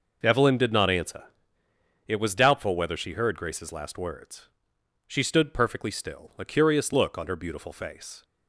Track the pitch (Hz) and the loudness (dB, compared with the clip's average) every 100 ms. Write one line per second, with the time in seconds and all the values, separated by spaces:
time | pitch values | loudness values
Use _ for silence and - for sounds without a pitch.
0 | _ _ 113 120 139 127 123 107 95 90 | _ _ 2 6 4 4 2 4 4 2
1 | 82 - - _ _ _ _ _ _ _ | -2 -12 -20 _ _ _ _ _ _ _
2 | - 107 107 92 131 139 104 87 85 85 | -6 -2 -2 6 6 6 0 0 -2 -4
3 | - 87 113 87 82 - 82 80 76 - | -6 -2 -2 -2 -8 -8 -10 -10 -10 -8
4 | 90 69 - - _ _ _ _ _ _ | -8 -8 -16 -20 _ _ _ _ _ _
5 | _ - 131 160 147 - 117 - 110 - | _ -4 2 2 2 0 -2 -2 -6 -6
6 | - 71 - - 95 - 156 151 - 139 | -10 -14 -18 -14 -4 2 4 2 0 0
7 | 82 - 85 87 85 73 85 - 85 - | 0 -2 -6 -6 -6 -10 -14 -12 -12 -12
8 | - - _ _ | -18 -20 _ _